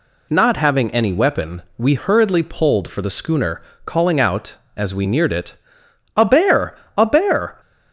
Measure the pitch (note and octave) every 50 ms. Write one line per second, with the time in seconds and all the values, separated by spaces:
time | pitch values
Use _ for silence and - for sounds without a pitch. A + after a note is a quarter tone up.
0 | _ _ _ _ _ _ D3+ F3 G#3+ B3 A3+ C3 D3+ D3 C#3 C3+ A#2+ G#2 A#2+ A#2+
1 | A2+ G2+ F2+ F2+ A#2+ D3 C#3+ - E2 D#2 F2 F2+ - _ _ - A#2 C3+ D3 -
2 | - - G3+ A3+ A3+ G3 F#3+ E3+ E3 E3 - - D#3+ D3+ B2 G2+ F2+ - - -
3 | F#2 G2 - - - - D#3+ D3+ G#2+ E2 E2 - - - - _ - - - E3
4 | E3+ F3+ E3+ C#3+ B2 F#2+ F2+ G#2 - - - _ _ _ _ - G#2 F#2 G2 G2
5 | G2 F#2+ G#2+ D3+ E3+ C#3 F2 F2 F2 - - _ _ _ _ _ _ _ _ _
6 | _ _ _ - A3+ F#3+ B3+ D#4 F#4+ G4+ B3+ A2+ F2+ D#2+ - - - _ _ -
7 | A3+ G#3+ - D#4 G4 G#4 - G2+ F2 - - - _ _ _ _ _ _